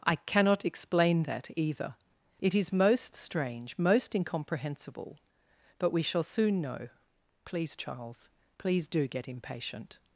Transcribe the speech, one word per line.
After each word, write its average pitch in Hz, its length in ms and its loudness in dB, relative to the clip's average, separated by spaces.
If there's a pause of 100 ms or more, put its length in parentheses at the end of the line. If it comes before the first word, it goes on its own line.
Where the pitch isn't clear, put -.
"I 170 120 2
cannot 196 500 4
explain 170 580 2
that, 123 340 -6
either. 156 380 -2 (440)
It 185 160 0
is 202 180 0
most 196 420 4
strange, 123 640 -6
most 190 380 4
incomprehensible, 151 1040 -4 (600)
but 180 120 2
we 170 100 2
shall 160 220 0
soon 214 360 2
know. 127 300 -6 (560)
Please, 165 300 -4
Charles, 123 540 -10 (280)
please 185 300 0
do 151 200 0
get 127 200 -6
impatient." 123 720 -10 (160)